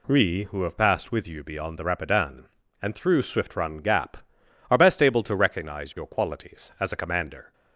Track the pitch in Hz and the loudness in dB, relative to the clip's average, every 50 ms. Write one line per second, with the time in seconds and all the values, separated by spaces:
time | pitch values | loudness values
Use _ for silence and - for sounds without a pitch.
0 | _ - 139 143 110 87 85 95 104 - - 98 90 85 - - 110 101 92 80 | _ 2 4 4 4 4 0 -4 -6 -6 -4 -4 -4 -4 0 2 2 2 2 2
1 | - - - 113 - 85 78 76 73 76 78 76 78 82 82 78 80 87 90 - | -2 -4 -4 -4 -4 -6 -12 -12 -10 -10 -10 -8 -8 -8 -8 -6 -2 -2 -2 -2
2 | 95 - 98 107 85 69 65 64 - _ _ _ _ _ _ _ - 101 - - | 0 0 2 2 0 -2 -6 -18 -20 _ _ _ _ _ _ _ -6 -6 -6 -2
3 | - 180 180 147 117 - - 113 98 - - 95 82 78 78 78 76 101 107 87 | 0 2 2 2 2 0 -2 -2 -2 -2 -4 -4 -4 -4 -6 -4 0 0 0 0
4 | 64 - - - - _ _ _ _ _ _ _ _ - 127 123 170 190 - - | 0 -4 -12 -20 -20 _ _ _ _ _ _ _ _ 0 4 6 6 6 6 6
5 | 147 135 120 120 104 - 104 95 101 90 - 92 78 76 73 73 73 73 - 85 | 4 4 4 2 0 0 2 2 2 2 2 -4 -8 -8 -8 -10 -10 -10 -10 -12
6 | 76 - - - 104 85 73 - - - - - - - _ _ 98 92 90 - | -12 -8 -2 -2 -2 -2 -4 -10 -12 -20 -20 -20 -20 -20 _ _ -4 -4 -2 -6
7 | 87 82 87 87 80 73 - - - - _ _ _ _ _ | -4 -2 -2 -2 -2 -4 -10 -16 -18 -20 _ _ _ _ _